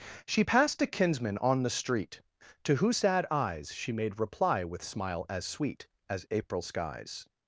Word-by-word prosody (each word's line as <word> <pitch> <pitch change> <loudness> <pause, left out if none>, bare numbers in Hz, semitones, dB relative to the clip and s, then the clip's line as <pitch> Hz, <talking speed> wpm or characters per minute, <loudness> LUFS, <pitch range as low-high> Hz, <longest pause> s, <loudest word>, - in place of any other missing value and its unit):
She 215 - +4
passed 255 +8 +5
a 290 - +5
kinsman 145 - +1
on 130 +2 +3
the 120 - 0
street, 115 -8 -2 0.4
To 145 - +4
whose 215 - +3
sad 185 -5 +3
eyes 85 - -1
She 125 - -4
made 110 -2 -3
reply 110 - +1
with 90 +2 -9
smile 90 -3 -5
as - - -4
sweet - - -4 0.2
As - - -4
April - - -2
skies. - - -7
130 Hz, 170 wpm, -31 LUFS, -, 0.4 s, passed